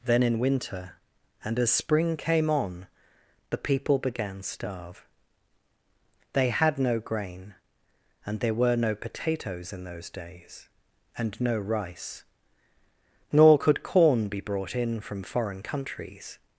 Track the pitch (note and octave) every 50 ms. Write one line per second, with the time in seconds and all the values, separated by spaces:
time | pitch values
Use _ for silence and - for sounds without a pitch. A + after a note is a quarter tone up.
0 | - B2+ A#2+ A#2+ B2 A#2+ A#2 A2+ B2 C3+ C3+ B2+ - - - F#2 F2+ F2 - _
1 | _ _ _ _ _ _ _ _ - G#2+ A#2 A#2+ B2 A#2 - - - - D3+ D#3
2 | E3+ E3+ E3 D3+ - D#3+ E3 D#3+ D#3 D#3 D3+ C#3+ A2+ F#2 F2+ F2 F#2 _ _ _
3 | _ _ _ _ _ _ _ _ _ _ - - - - C#3 C3+ C#3 - C#3+ C3
4 | - C3 A#2+ - G#2+ G2 F#2+ G2 F#2+ - - - - G#2+ F#2+ F2+ F2 F2 F2 -
5 | - _ _ _ _ _ _ _ _ _ _ _ _ _ _ _ _ _ _ _
6 | _ _ _ _ _ _ - C#3 C3 B2 A2+ - D#3+ D#3+ D3 C#3 C3 B2 A#2+ A2+
7 | A2 - A2+ G#2+ G2+ F#2 F2+ F#2 F#2 G#2 - _ _ _ _ _ _ _ _ _
8 | _ _ _ _ _ G#2+ G#2+ G#2 - A2+ A2 A2+ B2 B2 A#2+ A#2 A#2 A2 G#2+ -
9 | - A2+ - - - D#3+ D#3+ - - G#2+ F2+ F2+ F2 - G2+ F2+ F#2 F2+ F2 E2+
10 | E2+ - - F#2 E2+ E2+ F2+ F2 - - - - - _ _ _ _ _ _ _
11 | _ _ _ - A#2 A2 G2+ - B2 A#2+ A#2 A2 G2 G2+ A2 G#2+ F#2+ E2+ E2+ -
12 | - - - - _ _ _ _ _ _ _ _ _ _ _ _ _ _ _ _
13 | _ _ _ _ _ _ - D3 D#3 D#3 D#3 C#3+ - D#3 C#3+ - - - - F#3+
14 | E3+ D#3 C3 A#2 G#2+ G2 G2+ G2 - - G2+ G2 F#2+ - - B2 A#2+ A#2 A#2 A2
15 | - - G#2 G2 F#2 - - B2 A#2 G2+ F#2+ F#2+ - - - C#3 C3+ - - -
16 | G2+ E2+ F2 F2+ - - - _ _ _ _